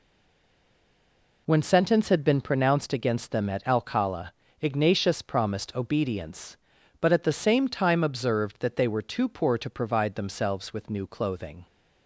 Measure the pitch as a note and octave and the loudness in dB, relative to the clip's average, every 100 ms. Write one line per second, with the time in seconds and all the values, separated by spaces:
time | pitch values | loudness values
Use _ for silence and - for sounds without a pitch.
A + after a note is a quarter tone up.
0 | _ _ _ _ _ _ _ _ _ _ | _ _ _ _ _ _ _ _ _ _
1 | _ _ _ _ - D#3 - F#3 F3+ A3 | _ _ _ _ 0 0 4 2 4 2
2 | - F3+ C#3+ C#3 - C3+ C3 C#3+ - B2+ | 4 2 4 0 0 2 4 2 0 -2
3 | B2+ A#2 - A2 G2+ G2 - B2 - A2+ | -2 -2 -2 -2 -2 -2 0 0 0 -2
4 | G2 F2 F2+ _ _ _ D3+ C#3 D#3 G3 | 0 -4 -10 _ _ _ -4 2 2 4
5 | F#3 D#3+ - C3 G#2+ G2 - - A#2+ D3+ | 2 -2 -2 -2 0 -2 -6 -6 -2 0
6 | C#3 G2+ D#2+ - - - _ _ _ _ | 0 -2 -6 -12 -18 -20 _ _ _ _
7 | E3 E3+ - D3 G#3+ A#3+ C4+ - F3+ E3+ | 2 2 2 0 2 2 0 0 2 2
8 | D#3 B2+ B2 G#2+ G#2 - B2 - B2 G#2+ | 0 0 0 0 -2 -4 -4 0 0 0
9 | - - B3+ - D3+ A#2 A#2 - A2+ A2+ | -4 -2 -2 0 0 0 -4 -6 0 0
10 | G#2+ G2+ G2+ - G#2 G2 - G#2+ - G#2 | 0 -2 -6 -2 -2 -2 -6 -12 -6 -6
11 | F#2+ - G#2 F2+ D#2 D#2+ F2 _ _ _ | -6 -4 -4 -4 -10 -14 -20 _ _ _